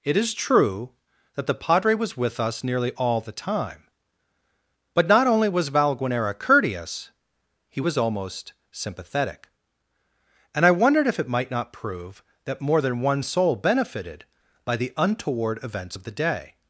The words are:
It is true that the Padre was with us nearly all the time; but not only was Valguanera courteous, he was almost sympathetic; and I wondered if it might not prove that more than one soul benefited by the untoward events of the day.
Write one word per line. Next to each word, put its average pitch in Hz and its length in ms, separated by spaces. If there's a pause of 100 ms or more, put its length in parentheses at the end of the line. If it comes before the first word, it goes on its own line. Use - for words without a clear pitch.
It 147 140
is 220 160
true 123 580 (440)
that - 120
the 143 80
Padre 196 400
was 214 220
with 120 220
us 117 260
nearly 123 280
all 120 280
the 107 120
time; 139 560 (1040)
but 165 140
not 240 180
only 220 220
was 175 220
Valguanera 127 680
courteous, 131 720 (580)
he - 120
was 147 160
almost 107 560 (180)
sympathetic; 98 760 (1040)
and 151 100
I 180 60
wondered 269 380
if 202 100
it 131 80
might 123 240
not 120 220
prove 92 500 (220)
that 135 160
more 147 200
than 127 200
one 139 240
soul 175 320
benefited 101 680 (400)
by 120 120
the 123 200
untoward 131 680
events 101 320
of 95 100
the 107 80
day. 117 440 (140)